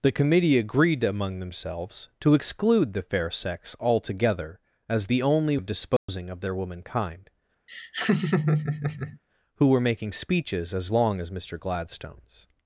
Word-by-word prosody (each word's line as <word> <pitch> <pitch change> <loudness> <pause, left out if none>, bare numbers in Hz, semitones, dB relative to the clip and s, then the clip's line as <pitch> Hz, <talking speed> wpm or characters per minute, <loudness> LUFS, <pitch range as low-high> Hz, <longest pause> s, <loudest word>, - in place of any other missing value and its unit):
The 135 - +5
committee 150 0 +5
agreed 130 +5 +3
among 100 -3 -1
themselves 90 -1 -8
to 150 - +6
exclude 210 - +3
the 100 - -4
fair 85 -1 -2
sex - - -4
altogether 105 -6 0 0.3
as 110 -3 0
the 125 +4 +1
only 150 +1 +3
of 135 - -2
disposing 95 -2 -3
of 90 -1 -11
their 95 -1 -4
womankind, 95 +1 -6 2.2
who 145 -3 +5
were 130 -1 +5
making 115 -3 -1
speeches 95 - -2
as 95 +1 -3
long 110 -5 +2
as 85 - -8
Mister 90 -2 -9
Gladstone's. 85 0 -9
105 Hz, 135 wpm, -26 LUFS, 90-135 Hz, 2.2 s, to